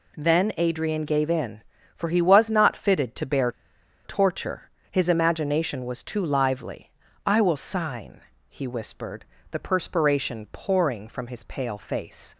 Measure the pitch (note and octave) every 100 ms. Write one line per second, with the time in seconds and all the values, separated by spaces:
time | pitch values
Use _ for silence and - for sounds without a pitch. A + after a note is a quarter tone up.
0 | _ - D3+ E3 G#3 F3+ E3+ D#3+ D#3+ D#3
1 | D3+ D3+ D3+ E3 A#2 G#2+ - _ _ _
2 | E3 F3 E3+ G3 A3+ G#3+ G#3+ - - F3+
3 | B2 - C3+ C#3 B2 - _ _ _ _
4 | - - G3 - - C#2 - _ _ F#3+
5 | E3+ E3 E3 E3 D3 D3+ D#3+ C3 B2 B2
6 | - G#3 E3+ C#3 C3+ C3 G2 - - _
7 | _ _ - G#3+ G3 E3 - F#3 D#3+ B2
8 | C#2+ - - _ _ - C3 A#2+ - -
9 | G#2+ G2 - _ - D#3 - F#3 - F3
10 | D3+ C#3+ - A#2 G#2+ - - F#3+ D#3+ A2
11 | A2 - A#2+ B2 - - B2 G#2 - B2+
12 | E2 - -